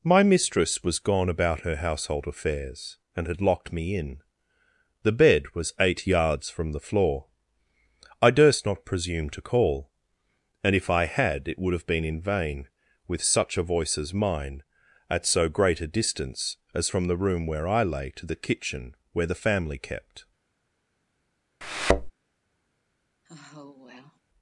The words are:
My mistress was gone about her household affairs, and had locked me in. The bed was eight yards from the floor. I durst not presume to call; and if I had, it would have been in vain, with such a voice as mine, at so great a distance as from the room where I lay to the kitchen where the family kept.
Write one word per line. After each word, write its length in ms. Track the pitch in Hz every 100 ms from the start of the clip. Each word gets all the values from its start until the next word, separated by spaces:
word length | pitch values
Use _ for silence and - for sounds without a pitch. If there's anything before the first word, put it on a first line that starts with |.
My 200 | 160 185
mistress 600 | 202 180 - - 80 -
was 140 | 87 -
gone 320 | - 98 90
about 380 | 85 87 78 87
her 100 | 76
household 500 | 85 76 - 73 73
affairs, 720 | - 80 73 69 - - - _
and 120 | - 85
had 160 | 85
locked 280 | 98 87 -
me 260 | 85 82 98
in. 260 | 71 67 _ _ _ _ _ _ _ _
The 100 | 107
bed 420 | 113 151 76 -
was 200 | 85 82 -
eight 280 | 95 87 95
yards 420 | 87 80 71 -
from 240 | - 80
the 80 | 76
floor. 460 | - 104 90 67 - _ _ _ _ _ _ _ - _
I 80 | 120
durst 340 | 123 147 -
not 220 | 104 98 -
presume 420 | 92 87 82 76
to 120 | -
call; 480 | - 120 95 69 - _ _ _ _ _ _ _
and 100 | 101
if 140 | 95 -
I 160 | 87
had, 460 | 82 - 113 71 67
it 80 | -
would 160 | 92
have 120 | 87 -
been 200 | 82 80
in 160 | 80
vain, 480 | 92 101 78 71 71 _ _ _ -
with 140 | 87
such 360 | - 113 95 -
a 40 |
voice 360 | 85 85 82 -
as 160 | 76
mine, 500 | 95 104 78 69 69 _ _ _ _ _
at 160 | 87 -
so 220 | 92 82
great 320 | 76 95 85
a 80 | 78
distance 680 | 110 - - 65 - - - _
as 140 | 87 -
from 200 | 98 87
the 100 | 87
room 280 | 98 87 80
where 220 | 78 82
I 160 | 113
lay 260 | 104 69 67 -
to 80 | 82
the 100 | 82
kitchen 600 | - 85 - 67 64 - _
where 140 | 87 85
the 140 | 90
family 360 | 110 101 80 69
kept. 480 | - 60 _ - _ _ _ _ _ _ _ _ _ _ _ _ _ _ - - - - - _ _ _ _ _ _ _ _ _ _ _ _ 160 143 151 143 135 123 123 143 _ _ _